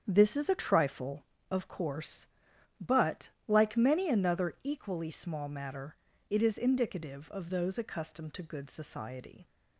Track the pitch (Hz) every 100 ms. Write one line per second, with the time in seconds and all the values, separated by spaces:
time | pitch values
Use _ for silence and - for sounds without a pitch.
0 | - 185 214 277 294 381 - 175 139 -
1 | 131 147 _ _ _ 185 - - 160 143
2 | - - - _ _ _ _ _ 165 262
3 | 160 - - _ - 214 220 233 247 320
4 | 381 220 180 175 175 - 277 294 - 175
5 | 160 - 180 156 147 143 139 139 147 -
6 | _ _ _ 208 226 214 247 262 - 170
7 | 151 139 156 196 170 180 175 190 220 -
8 | 156 - 156 - 165 147 143 - 151 -
9 | 113 127 - - 175 _ _